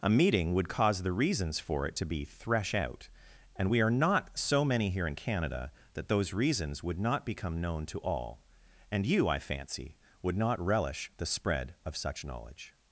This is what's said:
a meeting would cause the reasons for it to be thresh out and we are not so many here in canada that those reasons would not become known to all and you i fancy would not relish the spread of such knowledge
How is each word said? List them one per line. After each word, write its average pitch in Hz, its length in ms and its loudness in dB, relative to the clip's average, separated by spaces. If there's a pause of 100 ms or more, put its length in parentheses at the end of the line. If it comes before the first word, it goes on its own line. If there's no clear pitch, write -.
a 95 60 4
meeting 107 440 6
would 90 140 2
cause 104 360 2
the 92 80 0
reasons 98 480 0
for 73 260 -2
it - 100 -6
to - 100 -4
be 78 180 -2
thresh 110 500 -2
out 78 360 -4 (460)
and 95 140 2
we 117 140 4
are 110 80 4
not 156 480 2
so 143 260 2
many 117 260 2
here 87 180 0
in 73 80 -2
canada 73 560 -2 (220)
that 82 140 -8
those 101 260 2
reasons 98 500 -2
would 85 160 -2
not 117 260 -2
become 85 340 -4
known 82 280 -2
to - 120 -10
all 60 440 -4 (480)
and 101 160 0
you 175 200 4
i 71 120 2
fancy - 580 -8 (240)
would 90 160 0
not 113 220 0
relish 87 580 0
the 85 80 -4
spread 71 480 -2 (100)
of - 140 -6
such - 260 -6
knowledge 60 520 -12 (160)